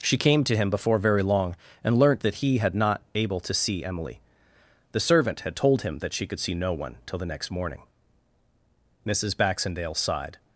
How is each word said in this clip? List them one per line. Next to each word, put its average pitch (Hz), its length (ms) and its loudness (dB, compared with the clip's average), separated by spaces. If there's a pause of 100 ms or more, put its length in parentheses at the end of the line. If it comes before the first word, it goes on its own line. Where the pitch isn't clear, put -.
She - 160 0
came 147 280 4
to 117 120 2
him 104 120 2
before 110 280 2
very 104 260 4
long, 95 320 2 (280)
and 117 160 2
learnt 143 240 4
that 104 160 0
he 131 220 0
had 98 180 0
not 107 260 0 (140)
able 101 240 0
to - 140 -6
see 92 300 -2
Emily; 82 380 -8 (720)
the - 80 -2
servant 139 400 2
had 90 160 -6
told 139 260 4
him 76 180 -4
that 82 140 -6
she 98 140 -4
could 95 120 -6
see - 140 -4
no 90 180 -2
one 69 260 -6 (100)
till - 100 -6
the 90 80 -4
next 78 240 -8
morning. 90 320 -6 (1200)
Missus 104 280 -2
Baxendale 87 640 -2
sighed. 76 420 -4 (180)